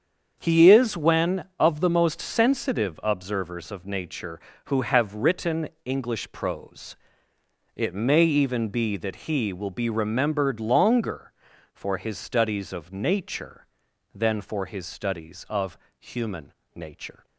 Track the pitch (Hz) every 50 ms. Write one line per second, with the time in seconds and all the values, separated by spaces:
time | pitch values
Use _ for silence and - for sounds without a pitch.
0 | _ _ _ _ _ _ _ _ - 170 165 165 165 180 202 233 254 220 - 180
1 | 147 160 160 160 165 175 190 190 - _ _ - 143 170 151 151 165 175 170 175
2 | 170 165 - - - - - - 226 254 277 - - - - 127 107 90 76 -
3 | - 107 104 92 92 98 104 98 92 80 87 87 82 - 107 90 87 98 101 95
4 | 90 87 - - - 85 82 - - - - - _ - 143 131 120 - 143 127
5 | 113 98 101 107 113 156 185 - - 175 160 160 160 - _ _ _ - 135 135
6 | 123 123 117 107 - - - - - 92 85 78 - - - - - - - _
7 | _ _ _ _ _ _ _ _ _ _ _ _ _ _ _ - 117 95 85 98
8 | 110 127 143 165 170 165 147 147 139 123 127 117 113 107 98 120 117 110 101 92
9 | 95 98 92 - - - 160 139 113 101 92 90 101 98 90 123 117 117 107 110
10 | 107 107 110 123 139 156 151 147 143 139 120 104 110 110 123 143 175 220 247 247
11 | 175 120 80 71 - - _ _ _ - - - _ _ _ _ - 98 95 90
12 | - 113 104 - - - - 117 113 110 107 101 98 - 92 87 78 82 95 95
13 | 110 143 196 101 - - - - - 65 - - _ _ _ _ _ _ _ _
14 | _ _ _ 98 113 110 110 107 - - 110 101 95 - - 95 87 - - -
15 | - 98 95 85 80 82 82 - - - 110 101 95 92 - _ _ _ _ _
16 | - - - 123 117 110 95 82 71 71 _ _ _ _ _ 87 82 78 73 _
17 | - - - - _ _ _